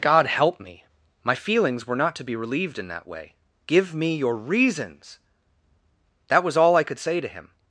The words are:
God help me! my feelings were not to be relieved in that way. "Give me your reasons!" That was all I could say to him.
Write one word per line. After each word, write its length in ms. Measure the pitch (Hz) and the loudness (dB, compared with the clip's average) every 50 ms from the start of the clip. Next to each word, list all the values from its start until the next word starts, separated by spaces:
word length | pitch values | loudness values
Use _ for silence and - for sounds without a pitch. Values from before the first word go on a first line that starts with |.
God 240 | - 147 156 160 156 | 4 6 6 6 4
help 340 | - - 135 143 170 - _ | 4 2 2 2 2 2 _
me! 260 | 95 90 87 - _ _ _ _ _ _ _ _ _ | -18 -18 -18 -20 _ _ _ _ _ _ _ _ _
my 120 | 117 127 | -2 -2
feelings 500 | - - 202 214 233 202 135 123 120 107 | -2 -2 -2 0 2 2 0 -2 -4 -6
were 100 | 120 123 | -6 -2
not 200 | 127 147 170 160 | -2 -2 -2 -4
to 80 | - 139 | -8 -10
be 120 | 127 117 | -8 -8
relieved 440 | 113 113 117 131 156 190 165 135 110 | -8 -6 -4 -4 -4 -4 -6 -8 -10
in 80 | 95 | -10
that 200 | 90 85 85 - | -10 -12 -12 -12
way. 280 | - 85 80 78 76 _ _ _ _ _ _ _ | -12 -14 -14 -14 -18 _ _ _ _ _ _ _
"Give 260 | - 151 185 190 185 160 | 2 2 2 2 2 -4
me 240 | 156 160 165 160 | -4 -2 -2 -2
your 180 | 151 135 120 117 | 0 -2 -2 -2
reasons!" 840 | 110 107 131 185 240 262 254 190 147 117 87 76 71 - - - _ _ _ _ _ _ _ _ _ _ _ _ _ _ _ _ _ _ _ _ _ _ | -4 -4 -2 0 2 2 2 0 -4 -8 -10 -12 _ -20 -20 -20 _ _ _ _ _ _ _ _ _ _ _ _ _ _ _ _ _ _ _ _ _ _
That 160 | _ 131 175 180 | _ 2 2 2
was 140 | 170 135 | 2 2
all 180 | 160 160 170 175 | 4 4 6 6
I 80 | 165 156 | 4 2
could 160 | - 143 - | 0 -6 -6
say 220 | - 160 170 175 | -4 -4 -4 -4
to 60 | 143 | -6
him. 240 | 107 - 90 76 _ _ _ _ _ | -8 -12 -14 -20 _ _ _ _ _